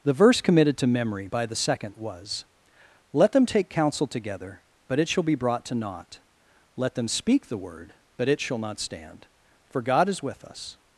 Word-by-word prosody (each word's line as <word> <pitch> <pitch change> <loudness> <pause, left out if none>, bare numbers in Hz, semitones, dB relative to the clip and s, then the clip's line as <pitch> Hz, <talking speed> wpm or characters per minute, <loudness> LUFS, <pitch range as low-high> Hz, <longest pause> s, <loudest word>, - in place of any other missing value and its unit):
The 145 -1 +2
verse 220 - +7
committed 155 -7 +5
to 135 - +1
memory 115 -5 -1
by 120 +5 -3
the 115 0 -8
second 115 -6 -2
was: 105 -2 -8 0.7
"Let 175 +9 +5
them 270 -2 +7
take 210 -6 +1
counsel 150 -1 0
together, 100 -7 -10 0.2
but 130 +4 +1
it 165 - 0
shall 185 - +1
be 155 -1 +2
brought 120 -3 -2
to 125 - -6
naught; 105 -5 -8 0.6
let 130 0 -3
them 120 -3 -3
speak 250 - +1
the 115 - -6
word, 85 -4 -14 0.2
but 125 +2 -2
it 145 - +3
shall 130 -4 -3
not 105 -2 -7
stand; - - -9 0.4
for 135 - -5
God 130 +10 +3
is 185 -7 -3
with 130 -7 -8
us." - - -13
125 Hz, 195 wpm, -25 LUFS, 110-155 Hz, 0.7 s, verse